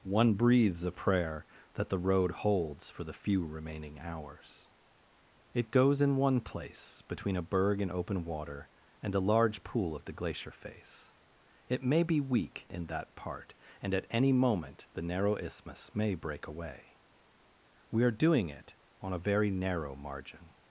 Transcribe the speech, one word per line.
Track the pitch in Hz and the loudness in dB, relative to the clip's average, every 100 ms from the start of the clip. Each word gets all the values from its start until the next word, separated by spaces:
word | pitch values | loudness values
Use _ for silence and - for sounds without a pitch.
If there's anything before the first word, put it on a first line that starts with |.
One | 95 101 117 | 2 4 4
breathes | 101 120 123 110 85 | 6 6 6 4 2
a | 87 | -4
prayer | - - 92 80 78 - - - | -2 0 2 0 -4 -10 -20 -12
that | - 101 | -6 -2
the | 95 | 0
Road | 92 95 90 | 2 2 2
holds | - 104 101 80 73 - | 0 2 2 0 -6 -14
for | - | -10
the | 82 | -10
few | - - 98 | -6 0 0
remaining | 80 78 78 78 76 73 | 0 -6 -8 -10 -10 -10
hours. | 85 82 71 - - - - _ _ _ _ _ _ _ _ | -10 -8 -10 -16 -20 -20 -20 _ _ _ _ _ _ _ _
It | 123 117 | -4 2
goes | 131 139 143 | 4 4 4
in | 143 135 | 2 4
one | 135 127 | 4 2
place | - - 64 - - - - | 0 -10 -10 -12 -16 -16 -10
between | 87 101 | -4 -2
a | 92 | -2
berg | 85 95 98 101 | 0 2 2 2
in | 95 | 0
open | 90 87 98 | -2 -2 -4
water | 82 78 73 71 - _ _ _ | -2 -6 -8 -12 -14 _ _ _
and | 107 | -2
a | 95 | 0
large | 95 110 113 107 | 4 4 4 0
pool | - 120 87 76 | -4 -2 -2 -4
of | |
the | - | -8
glacier | 78 87 78 - | -6 -4 -4 -10
face | - - - - - - _ _ _ _ _ _ | -14 -18 -18 -20 -20 -20 _ _ _ _ _ _
it | 127 | -2
may | 127 156 | 2 2
be | 165 156 | 4 0
weak | 135 123 71 - - | 2 2 0 -8 -10
in | 90 82 | -8 -6
that | 80 - - | -6 -8 -12
part, | 85 67 - - - - | -10 -10 -14 -20 -20 -8
and | 98 | -2
at | 92 - | -2 0
any | 113 135 | 2 4
moment | 127 127 101 71 76 - | 4 4 2 -2 -14 -12
the | - | -8
narrow | 85 90 101 101 | -4 0 0 0
isthmus | 85 - - - - | -4 -8 -12 -14 -8
may | 107 107 | -2 -2
break | 87 80 73 - | -2 -4 -8 -10
away. | 78 82 - - _ _ _ _ _ _ _ _ _ _ | -10 -10 -12 -20 _ _ _ _ _ _ _ _ _ _
We | 110 | 2
are | 123 | 2
doing | 110 160 147 85 | 4 4 4 2
it | 69 - - _ _ | -6 -18 -20 _ _
on | 95 | -6
a | 90 | -2
very | 98 101 104 | 0 2 2
narrow | 95 92 90 71 67 | 0 0 -2 -4 -8
margin. | 71 69 65 - 82 _ _ | -10 -10 -14 -20 -20 _ _